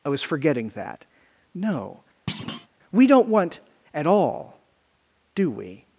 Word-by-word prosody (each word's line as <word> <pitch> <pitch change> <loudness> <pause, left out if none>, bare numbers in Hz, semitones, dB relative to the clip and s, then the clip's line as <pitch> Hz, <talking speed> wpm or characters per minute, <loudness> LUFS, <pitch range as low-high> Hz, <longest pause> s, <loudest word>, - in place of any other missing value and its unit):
I 145 - -5
was 140 0 -2
forgetting 140 -8 -1
that. - - -12 0.5
No, 205 +3 -6 0.9
we 250 +7 +7
don't 260 -4 +7
want 210 -6 +1 0.3
at 150 +1 -3
all, 200 +2 +1 0.7
do 195 -3 +1
we?" 90 +1 -13
180 Hz, 120 wpm, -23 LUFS, 145-215 Hz, 0.9 s, we